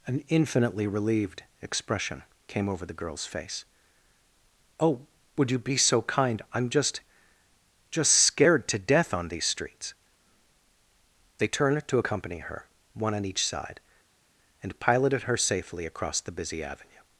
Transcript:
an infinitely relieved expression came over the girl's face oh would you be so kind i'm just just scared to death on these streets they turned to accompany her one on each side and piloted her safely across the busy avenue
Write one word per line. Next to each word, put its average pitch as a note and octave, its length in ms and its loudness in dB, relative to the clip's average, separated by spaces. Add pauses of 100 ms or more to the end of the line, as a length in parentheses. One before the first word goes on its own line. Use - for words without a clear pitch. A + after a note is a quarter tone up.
an C3+ 220 -2
infinitely A#2+ 580 2
relieved G#2 560 0 (180)
expression - 600 -6 (240)
came G2+ 200 -2
over F2+ 180 -4
the E2+ 160 -12
girl's E2 260 -8
face - 380 -8 (1120)
oh C#3+ 260 2 (320)
would C3 140 2
you B2+ 80 0
be C3+ 180 -2
so A#2+ 240 4
kind A#2+ 400 0 (120)
i'm A#2+ 160 -2
just C#3 320 0 (920)
just D3+ 220 2
scared - 560 6
to A2 100 -2
death C#3+ 340 4
on F2 140 -2
these E2 180 -6
streets - 480 -6 (1400)
they G#2+ 100 2
turned C#3+ 400 0
to C3 120 2
accompany F#2 420 -4
her D#2 300 -12 (240)
one G#2+ 220 -2
on G2+ 100 -4
each F#2+ 200 -2
side - 360 -8 (800)
and F#2+ 160 -8
piloted C3 460 2
her A#2+ 140 0
safely F2 480 -2
across D#2+ 340 -6
the - 140 -10
busy E2 280 -6
avenue - 440 -14 (140)